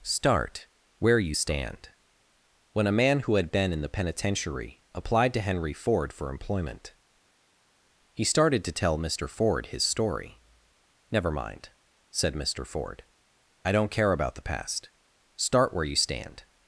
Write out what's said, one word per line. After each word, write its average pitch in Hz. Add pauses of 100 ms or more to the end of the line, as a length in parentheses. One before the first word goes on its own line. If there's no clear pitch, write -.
START - (320)
WHERE 117
YOU 80
STAND 69 (840)
When 104
a 101
man 131
who 113
had 90
been 95
in 78
the 73
penitentiary - (140)
applied 120
to 113
Henry 87
Ford 87
for 69
employment, 82 (1160)
he 113
started 143
to 87
tell 80
Mister 80
Ford 101
his -
story. - (680)
"Never 90
mind," 58 (420)
said 73
Mister 69
Ford, 50 (580)
"I 95
don't 107
care 101
about 73
the -
past. - (480)
Start -
where 85
you 71
stand!" - (220)